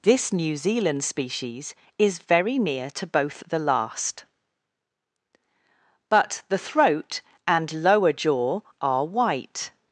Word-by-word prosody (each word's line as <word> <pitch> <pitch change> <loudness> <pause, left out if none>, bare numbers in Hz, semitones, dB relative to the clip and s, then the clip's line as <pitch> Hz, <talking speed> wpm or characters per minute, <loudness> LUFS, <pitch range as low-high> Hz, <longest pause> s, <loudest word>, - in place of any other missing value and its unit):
This 235 +2 +4
New 160 -4 -1
Zealand 170 -5 0
species 130 -2 -5 0.2
is 200 -5 +2
very 180 +12 +2
near 140 - -1
to 190 - -6
both 150 -4 -1
the 165 - -1
last. 140 -7 -1 1.8
But - - +3
the 195 - 0
throat 195 - +1 0.3
and 160 -2 0
lower 190 -4 +6
jaw 145 +3 0 0.2
are 135 -1 +1
white. 195 - -2
160 Hz, 115 wpm, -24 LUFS, 140-195 Hz, 1.8 s, lower